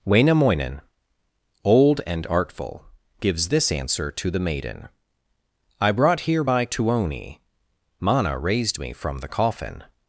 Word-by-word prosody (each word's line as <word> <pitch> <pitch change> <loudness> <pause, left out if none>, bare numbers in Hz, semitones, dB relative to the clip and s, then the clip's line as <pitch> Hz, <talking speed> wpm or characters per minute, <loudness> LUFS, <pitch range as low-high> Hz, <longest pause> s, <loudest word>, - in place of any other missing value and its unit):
Wainamoinen, 105 - +3 0.8
old 145 +3 +6
and 80 -2 -5
artful, - - -4 0.4
Gives 85 -3 0
this 155 - +3
answer 75 +1 -3
to 90 - -4
the 95 - -2
maiden: 80 -6 -6 0.9
"I 105 0 +4
brought 150 - +3
here 160 -1 0
by 125 -3 +1
Tuoni, 115 - -3 0.6
Mana 70 - +1
raised 105 - -1
me 65 -5 -9
from 70 - -7
the - - -11
coffin." - - -3
100 Hz, 125 wpm, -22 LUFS, 75-130 Hz, 0.9 s, old